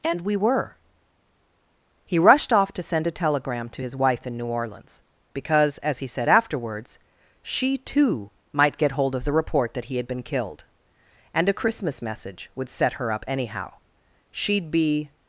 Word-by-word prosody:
And 170 +1 -1
we 205 +3 -2
were. 225 +6 0 1.3
He 175 -4 0
rushed 250 - +8
off 195 -3 +4
to 180 - -4
send 165 -1 -1
a - - 0
telegram 135 -8 -2
to 130 - -8
his 130 +1 -6
wife 130 -2 +1
in 120 -1 -7
New 120 0 -6
Orleans, 120 -3 -6 0.3
because, 150 +1 +2
as 150 -4 -1
he 135 - -6
said 120 0 -2
afterwards, 125 - +2 0.4
she, 265 +1 0
too, 260 - 0 0.2
might 145 0 +3
get 145 -3 +1
hold 135 -1 0
of 130 +1 -4
the 145 - -1
report 145 -6 0
that 125 -2 -6
he 125 0 -5
had 125 0 -4
been 125 -1 -6
killed; 120 -5 -5 0.7
and 170 +4 +3
a - - +3
Christmas 205 - 0
message 110 -5 -6
would 130 -1 -6
set - - +4
her 115 -3 -4
up, 110 - -4
anyhow. 130 -4 -5 0.6
She'd 200 -6 +1
be 150 -2 +1
140 Hz, 175 wpm, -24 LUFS, 125-170 Hz, 1.3 s, rushed